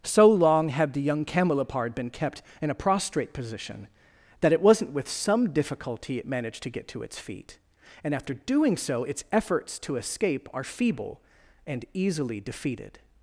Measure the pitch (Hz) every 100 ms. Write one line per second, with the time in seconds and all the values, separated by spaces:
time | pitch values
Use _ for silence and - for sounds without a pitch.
0 | - - 214 208 160 156 160 135 151 139
1 | 143 151 151 175 180 139 131 135 117 117
2 | 120 - 143 - - - 151 - 196 190
3 | - 151 120 - 117 110 - 107 101 _
4 | _ _ _ _ 160 160 196 214 - 143
5 | - - - 220 233 147 143 139 - 113
6 | - 127 123 127 113 - 127 117 - 117
7 | 113 - - 92 - - _ _ - -
8 | 151 139 - 127 - 285 302 175 - 123
9 | 123 143 - 214 - 170 - - - 131
10 | - - 202 135 - 131 131 - 240 131
11 | 101 - _ _ _ _ - 127 113 190
12 | 190 156 127 107 101 - 143 117 101 -
13 | _ _